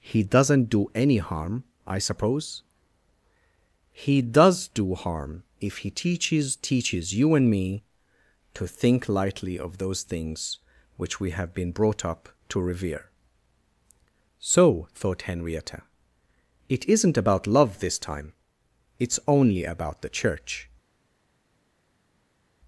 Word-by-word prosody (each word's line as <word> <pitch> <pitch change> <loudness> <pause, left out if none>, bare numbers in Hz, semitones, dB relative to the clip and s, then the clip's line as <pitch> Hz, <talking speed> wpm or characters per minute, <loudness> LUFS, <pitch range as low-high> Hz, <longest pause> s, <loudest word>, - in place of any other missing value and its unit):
"He 110 -1 0
doesn't 130 +3 +5
do 105 -3 +2
any 130 0 +4
harm, 95 +7 -6 0.2
I 95 0 -4
suppose?" 125 +9 -2 1.3
"He 140 -2 +1
does 175 +10 +6
do 95 - -2
harm 80 -1 -8 0.2
if 100 -2 -6
he 100 - -7
teaches 160 - 0
teaches 120 - -2
you 145 +9 +4
and 130 -5 +5
me 95 +1 -2 0.7
to - - -6
think 125 +1 +1
lightly 95 -3 -3
of 90 +1 -11
those 95 0 -4
things 80 -4 -6 0.4
which - - -6
we 95 - -3
have 90 -2 -7
been 90 -2 -5
brought 110 +4 0
up 85 0 -7 0.2
to - - -2
revere." 90 -1 -5 1.3
So, - - +5
thought 95 +2 -5
Henrietta, 85 -3 -8 0.8
it 130 -1 -2
isn't 210 -7 +5
about 100 -3 +2
love 115 -1 +4
this 90 -1 -2
time; 75 0 -10 0.6
it's 125 -1 0
only 125 -12 +4
about 85 -1 -8
the - - -9
Church. 65 - -4
100 Hz, 120 wpm, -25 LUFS, 90-130 Hz, 1.3 s, does